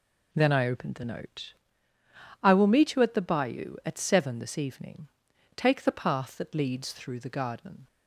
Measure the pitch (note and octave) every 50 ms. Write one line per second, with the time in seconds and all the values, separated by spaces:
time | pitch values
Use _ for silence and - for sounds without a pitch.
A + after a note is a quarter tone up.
0 | _ _ _ _ _ _ _ D3+ D3+ D3 C#3+ C3+ B2 B2 B2 - - C#3+ - -
1 | C3 A#2 A2 - - _ _ - - - _ _ _ _ _ _ _ _ _ _
2 | _ _ _ - - - - _ - G3 F#3+ F#3+ G#3 G3+ A3 C#4+ D#4 - - C#4
3 | A#3+ A3+ - G#3+ F3+ - F3 D3 C3+ A#2 A#2+ - - - - - _ - - -
4 | - - G#3 F#3 C3 C3 A#2+ A#2 A#2 - - D3+ C#3+ C3+ - - - - - -
5 | D#3 - _ _ _ _ _ _ _ _ _ - - B3 C4+ - - C#4 - -
6 | - F3+ D3 C3 C3 - - - - _ - D3+ C#3+ C3 B2+ B2+ B2+ - - -
7 | - - B2 A#2+ B2 C3 - C#3+ C3 A#2+ A#2 A2+ _ - - C#3 C3 _ _ _
8 | _